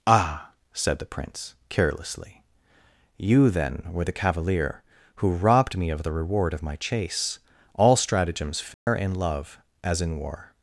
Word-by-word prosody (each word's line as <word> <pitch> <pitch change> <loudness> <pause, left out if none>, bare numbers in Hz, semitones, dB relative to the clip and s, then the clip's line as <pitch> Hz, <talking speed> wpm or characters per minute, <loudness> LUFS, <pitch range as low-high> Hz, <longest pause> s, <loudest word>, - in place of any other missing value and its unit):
"Ah!" - - +4 0.2
said - - 0
the - - -10
prince, - - -10 0.2
carelessly, - - -2 0.7
"you, 125 +6 +6
then, 70 -7 -3
were 85 0 -2
the 90 - -2
cavalier 85 -4 -1 0.4
who 100 - +1
robbed 110 +5 +4
me 85 -3 -1
of 75 0 -4
the 80 -1 -4
reward 85 +2 -1
of 75 - -10
my 75 -1 -6
chase. - - -2 0.4
All 120 +6 +8
stratagems 85 -7 0
fair 115 - -3
in 95 -2 -2
love, 85 -6 -4 0.2
as 90 -1 -1
in 80 -2 -3
war. 75 - -10
85 Hz, 155 wpm, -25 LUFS, 80-95 Hz, 0.7 s, All